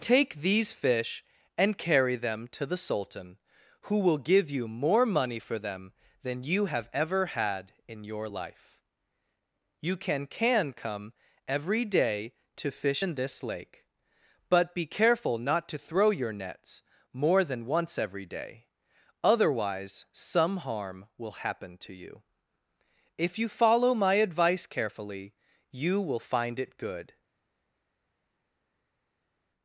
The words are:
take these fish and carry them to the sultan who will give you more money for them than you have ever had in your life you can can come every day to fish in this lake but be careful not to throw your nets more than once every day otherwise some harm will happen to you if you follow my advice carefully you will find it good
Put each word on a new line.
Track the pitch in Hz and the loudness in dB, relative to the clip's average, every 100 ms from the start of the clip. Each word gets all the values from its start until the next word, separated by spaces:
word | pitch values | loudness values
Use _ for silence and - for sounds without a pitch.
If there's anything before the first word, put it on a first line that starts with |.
take | - 254 277 147 | 6 4 4 0
these | 160 214 220 | 2 2 0
fish | - 135 117 117 - _ _ _ - | 0 2 2 0 -8 _ _ _ 0
and | 202 202 | 0 0
carry | 170 147 127 | 2 4 4
them | 123 117 110 117 | 0 -2 -4 -8
to | - | -8
the | 139 180 | -4 -2
sultan | - 107 98 101 90 95 _ _ _ _ | 0 -2 -2 -10 -14 -18 _ _ _ _
who | - 208 | -2 2
will | 185 151 | 4 2
give | 127 190 156 | 4 4 4
you | 139 113 | -4 -4
more | 113 147 214 | -2 2 4
money | 247 170 127 117 | 4 2 0 -4
for | - 113 | -4 -4
them | 104 95 95 _ _ _ | -4 -8 -12 _ _ _
than | 127 127 | -6 -6
you | 131 190 | -2 -2
have | 196 139 110 | 0 -2 -4
ever | 135 156 190 185 | -4 -2 -2 -2
had | 123 107 95 95 _ - | -2 -2 -2 -8 _ -16
in | 110 | -12
your | 104 107 107 | -8 -6 -6
life | 98 87 - - _ _ _ _ _ _ _ _ _ _ _ | -6 -8 -12 -20 _ _ _ _ _ _ _ _ _ _ _
you | 165 185 | -4 -4
can | - 143 139 | -2 -4 -4
can | - 233 240 151 | -2 2 2 0
come | - 113 104 104 _ _ _ - | -6 -8 -6 -10 _ _ _ -6
every | 143 156 220 | -4 -2 -2
day | 226 190 123 104 110 _ _ - | 2 2 2 0 -4 _ _ -6
to | 143 | -6
fish | - 143 139 | -2 -2 0
in | 190 | -2
this | 135 135 - | -2 -2 -2
lake | 120 92 - - _ _ _ _ _ _ _ | -2 -6 -10 -20 _ _ _ _ _ _ _
but | 175 170 | 4 4
be | 180 | -4
careful | 156 - 226 240 143 117 | -6 2 4 4 0 0
not | 127 165 - | 0 0 -2
to | 147 | -10
throw | - 170 214 | -2 4 4
your | 175 117 | 4 -4
nets | 104 92 - - - _ _ _ | -4 -8 -10 -12 -14 _ _ _
more | 127 151 190 | -2 4 4
than | 160 120 | 2 -2
once | 117 160 165 - | 0 -2 0 -2
every | 107 98 | -2 -6
day | 92 87 57 110 _ _ _ _ _ _ | -8 -8 -10 -14 _ _ _ _ _ _
otherwise | 180 226 185 123 101 95 98 - - | 2 4 4 2 -2 -4 -8 -12 -12
some | - - 175 165 190 | -6 0 2 2 0
harm | 131 110 98 92 101 - | -4 -4 -6 -10 -18 -10
will | 113 - 113 | -10 -6 -6
happen | 98 92 90 | -6 -12 -14
to | - | -14
you | 92 85 110 _ _ _ _ _ _ _ _ _ - | -14 -14 -16 _ _ _ _ _ _ _ _ _ -4
if | 170 - | -4 -2
you | 226 | -6
follow | - 226 233 247 | 4 4 6 4
my | 240 190 | 4 4
advice | 202 214 160 170 180 - | 4 2 4 2 2 -2
carefully | - 110 - 104 98 98 _ _ _ _ | -2 -4 -4 -8 -8 -10 _ _ _ _
you | 127 160 196 | -4 0 0
will | 180 120 | 0 -2
find | - 123 120 120 | 0 -2 -2 -4
it | 131 - | -8 -6
good | 110 90 87 _ _ _ _ _ _ _ _ _ _ _ _ _ _ _ _ _ _ _ _ _ _ _ _ _ | -6 -6 -10 _ _ _ _ _ _ _ _ _ _ _ _ _ _ _ _ _ _ _ _ _ _ _ _ _